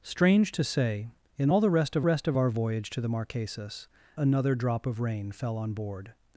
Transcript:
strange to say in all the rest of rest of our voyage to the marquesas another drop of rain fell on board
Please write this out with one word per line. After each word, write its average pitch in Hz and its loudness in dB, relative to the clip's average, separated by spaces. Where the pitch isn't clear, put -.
strange 196 4
to - -2
say 113 -2
in 139 2
all 185 4
the 214 4
rest 160 2
of 147 2
rest 160 0
of 139 0
our 131 2
voyage 113 -2
to - -6
the 117 -2
marquesas 110 -6
another 135 4
drop 120 -2
of 117 -4
rain 107 -4
fell 113 -6
on 110 -4
board 101 -8